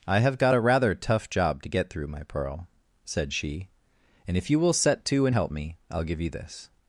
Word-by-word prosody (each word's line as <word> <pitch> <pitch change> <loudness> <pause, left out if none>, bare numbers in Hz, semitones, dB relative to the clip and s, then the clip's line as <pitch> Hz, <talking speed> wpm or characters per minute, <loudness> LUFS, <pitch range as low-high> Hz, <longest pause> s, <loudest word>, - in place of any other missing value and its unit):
I 95 +3 +4
have 130 0 +2
got 130 -1 +6
a 125 - +4
rather 125 -5 +4
tough 110 -2 -1
job 75 -3 0
to - - -11
get - - -1
through, 75 -2 -8
my 75 -1 -10
pearl," 75 +4 -7 0.3
said 70 0 -4
she," 75 +5 -4 0.6
and 90 +1 -1
if 90 - -3
you 150 - +5
will 170 +1 +4
set 145 -3 +3
to 140 -1 +3
and 130 -2 +2
help 105 - 0
me, 75 +2 -8
I'll 80 - -4
give 80 0 -5
you 85 0 -3
this." - - -12
90 Hz, 235 wpm, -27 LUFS, 75-130 Hz, 0.6 s, got